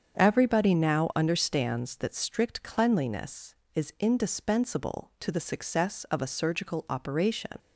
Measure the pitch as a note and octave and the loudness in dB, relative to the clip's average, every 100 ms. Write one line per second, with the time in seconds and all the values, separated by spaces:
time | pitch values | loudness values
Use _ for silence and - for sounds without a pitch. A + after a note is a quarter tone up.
0 | _ - F#3+ A#3 B3+ A3 G3+ E3+ D#3+ D3+ | _ 4 4 6 4 4 4 4 4 2
1 | D#3+ - D#3+ E3+ - D3+ A#2+ A#2 B2 - | 2 2 2 0 0 0 0 -2 -4 -6
2 | A#2+ - - - A#3+ - - - A#3+ G#3 | -6 -6 -6 -2 -2 -4 -6 0 2 4
3 | B2+ G#2 - - - _ _ - D3+ _ | 0 -4 -8 -14 -20 _ _ -4 -4 _
4 | G#3+ B3 G#3 - - A3 B3 - - - | 0 2 0 -2 0 0 0 -2 -4 -8
5 | - _ - E3 - - - E3+ F#3+ - | -12 _ -6 -6 -6 -8 -2 0 0 -4
6 | - D3+ C3 - E3 E3+ F#3+ D#3+ - C3 | -6 -4 -4 -2 -2 -2 -4 -8 -4 -6
7 | - D3 G3+ - - - _ | -2 0 0 -2 -10 -14 _